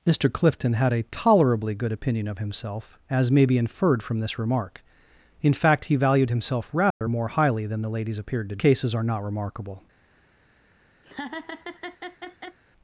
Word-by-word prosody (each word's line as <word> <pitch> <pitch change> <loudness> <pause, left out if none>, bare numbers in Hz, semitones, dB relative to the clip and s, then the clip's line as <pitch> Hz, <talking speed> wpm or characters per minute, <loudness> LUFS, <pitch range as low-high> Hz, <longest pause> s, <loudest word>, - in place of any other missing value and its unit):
Mister 160 -5 +4
Clifton 135 -8 +1
had 125 +2 +2
a 115 -1 -1
tolerably 120 - +3
good 115 +2 -4
opinion 110 -1 -3
of 105 -1 -8
himself, 110 0 -7
as 130 -2 +1
may 140 0 +7
be 130 -1 +2
inferred 125 - +1
from 115 +1 -5
this 110 +1 -4
remark. 115 -4 -3 0.6
In 145 - +4
fact, 155 +2 +3
he 150 - +1
valued 135 -1 +3
himself 120 0 -2
rather 175 - +1
more 115 0 -2
highly 125 -7 +1
than 110 +1 -5
the 110 - -5
ladies 110 -1 -5
appeared 105 +1 -6
to 100 - -8
cases 125 +1 +3
are 115 - -2
not 110 -3 -3
remarkable. 100 -1 -8
115 Hz, 155 wpm, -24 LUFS, 110-135 Hz, 0.6 s, may